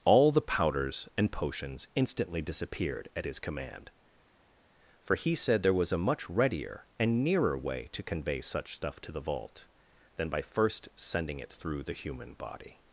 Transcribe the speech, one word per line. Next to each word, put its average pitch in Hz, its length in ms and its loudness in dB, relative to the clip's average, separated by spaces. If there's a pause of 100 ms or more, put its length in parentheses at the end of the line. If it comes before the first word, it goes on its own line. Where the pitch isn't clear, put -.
All 131 280 10
the 147 100 4
powders 69 720 0
and 107 160 2
potions 67 640 -4
instantly 113 460 0
disappeared 76 720 -4
at 80 100 -4
his - 120 -4
command; 67 540 -8 (1120)
for 95 140 2
he 165 180 0
said 110 300 4
there 95 100 6
was 90 180 2
a 87 60 2
much 107 320 0
readier 87 560 0 (140)
and 117 240 4
nearer 143 340 2
way 65 340 -4
to - 120 -8
convey 76 360 -2
such - 360 -4
stuff - 260 -6
to 85 100 -10
the 78 100 -6
vault, 73 440 -6 (500)
than 82 140 -2
by 76 120 0
first - 520 0
sending 76 460 -4
it 60 120 -12
through 73 300 -4
the 78 120 -6
human 62 400 -8
body. - 480 -12 (100)